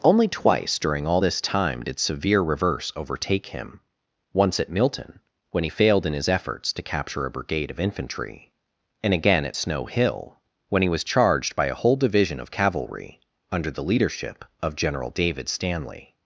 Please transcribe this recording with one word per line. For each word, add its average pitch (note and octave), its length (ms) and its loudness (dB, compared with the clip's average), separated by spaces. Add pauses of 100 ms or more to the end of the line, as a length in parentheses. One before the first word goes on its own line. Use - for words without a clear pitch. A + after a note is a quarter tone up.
Only A3 240 6
twice - 520 2
during D2 260 0
all F2 160 4
this F2+ 220 2
time C#2+ 420 -2
did - 160 -6
severe F2+ 420 2
reverse D#2 540 0
overtake F2 520 -4
him, - 340 -12 (500)
once F#2+ 260 2
at D#2+ 140 -2
Milton, G2+ 480 -2 (320)
when E2+ 140 0
he D2+ 40 -4
failed G2+ 360 4
in D2+ 80 0
his C#2+ 160 -2
efforts - 440 -2
to - 80 -8
capture C#2+ 440 -6
a B1+ 60 -6
brigade C#2+ 380 -4
of D#2+ 120 -8
infantry, B1 680 -6 (540)
and G2+ 100 2
again E2+ 300 4
at C2+ 140 -6
Snow C#2 320 -4
Hill, E2+ 500 -2 (320)
when F#2+ 140 2
he F2+ 60 2
was E2 140 0
charged F#2+ 520 2
by D2 120 0
a C2 80 -4
whole B2+ 220 2
division G2+ 420 2
of B1 120 -12
cavalry C#2 680 -2 (300)
under D#2 200 0
the C#2+ 120 -6
leadership E2+ 640 0 (160)
of D#2 140 -2
General C#2 340 -2
David D2+ 400 -2
Stanley. E2 640 -6 (120)